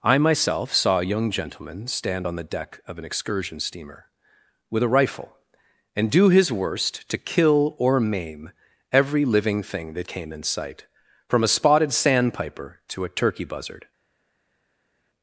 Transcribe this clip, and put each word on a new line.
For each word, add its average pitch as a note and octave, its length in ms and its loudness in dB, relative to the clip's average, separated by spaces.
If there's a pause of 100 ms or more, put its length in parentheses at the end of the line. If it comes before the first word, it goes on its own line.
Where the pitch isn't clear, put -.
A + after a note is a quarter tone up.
I A#2+ 140 6
myself C#3 560 0
saw F#2+ 260 2
a F#2 60 0
young G#2+ 240 -2
gentleman D#2+ 560 -8
stand F#2 420 -4
on F2 120 -4
the E2+ 80 -6
deck - 420 -10
of F2 120 -12
an D#2+ 60 -12
excursion F#2 540 -6
steamer, D2+ 460 -12 (680)
with A2 100 0
a A#2+ 80 2
rifle, - 460 0 (580)
and G#2+ 160 0
do F#3 200 6
his F3+ 240 6
worst F#2+ 560 -4
to - 80 -2
kill D3+ 640 2
or B2+ 200 2
maim E2+ 540 -4 (400)
every C#3 320 4
living G#2 360 2
thing E2 340 -8
that F2 140 -6
came D#2+ 280 -10
in D#2 80 -12
sight, D2 420 -8 (460)
from A#2 120 4
a A2 60 2
spotted D3+ 460 2
sandpiper A#2+ 920 0
to F#2 180 -6
a F2 40 -8
turkey G2 360 -2
buzzard! - 400 -12 (1400)